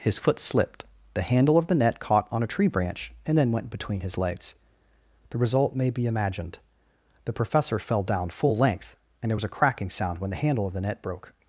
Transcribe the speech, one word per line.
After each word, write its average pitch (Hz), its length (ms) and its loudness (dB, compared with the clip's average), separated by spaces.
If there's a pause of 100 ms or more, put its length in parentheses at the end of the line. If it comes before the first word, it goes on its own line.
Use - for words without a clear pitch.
His - 160 2
foot - 220 2
slipped, - 440 0 (300)
the 98 80 -4
handle 135 380 4
of 165 80 0
the 185 80 2
net 117 240 2
caught 107 320 2
on 113 100 -2
a 113 60 -2
tree - 180 0
branch, 90 480 -2 (100)
and 156 140 0
then 131 140 4
went 113 180 -2
between 101 300 -6
his 90 180 -4
legs. 90 380 -4 (760)
The - 80 -6
result 123 380 2
may 131 160 0
be 120 160 -2
imagined. 98 500 -2 (680)
The 113 80 -4
professor 120 440 0
fell 104 240 0
down 92 300 -2
full 123 260 0
length, 113 380 0 (260)
and 113 80 -4
there 110 60 2
was 107 100 -2
a 104 60 -4
cracking 120 400 0
sound 90 280 -2
when 98 120 -4
the 92 80 -6
handle 131 280 0
of 92 60 -4
the 92 80 -4
net 101 220 -4
broke. 90 320 -10 (140)